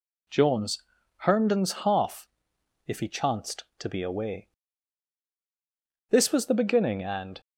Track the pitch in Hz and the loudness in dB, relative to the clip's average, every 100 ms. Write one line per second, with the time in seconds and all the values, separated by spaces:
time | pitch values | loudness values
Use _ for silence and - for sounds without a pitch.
0 | _ _ _ - 147 120 101 - _ _ | _ _ _ 2 4 2 -2 -6 _ _
1 | _ _ - 208 220 202 185 - 208 196 | _ _ 2 4 4 2 0 -2 0 2
2 | 104 - - _ _ _ _ _ - 110 | 0 -6 -20 _ _ _ _ _ -10 -6
3 | 110 - 139 107 - - - _ 104 95 | -6 -2 -2 -2 -6 -14 -16 _ -8 -4
4 | 90 95 110 101 - _ _ _ _ _ | -4 -4 -6 -8 -12 _ _ _ _ _
5 | _ _ _ _ _ _ _ _ _ _ | _ _ _ _ _ _ _ _ _ _
6 | _ 247 247 285 - 233 208 240 156 98 | _ 4 4 0 0 0 2 2 2 -2
7 | 95 98 95 92 _ | -4 -6 -8 -14 _